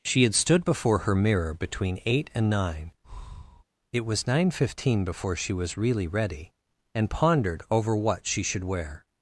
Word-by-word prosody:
She 130 - +4
had 115 -4 +4
stood 170 - +5
before 120 - +2
her 95 +4 0
mirror 95 -5 +2
between 95 +2 -5
eight 130 +6 +1
and 110 -2 +1
nine, 85 -6 -2 1.0
it 120 -2 -2
was 110 +1 -1
nine 170 +8 +3
fifteen 130 -6 0
before 90 +1 -4
she 85 - -3
was 90 -2 -4
really 105 -2 0
ready, 90 -3 -4 0.4
and 110 -2 0
pondered 145 - +2
over 110 0 +1
what 105 -3 -1
she - - 0
should - - -1
wear. 85 -5 -6
105 Hz, 170 wpm, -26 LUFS, 90-120 Hz, 1.0 s, stood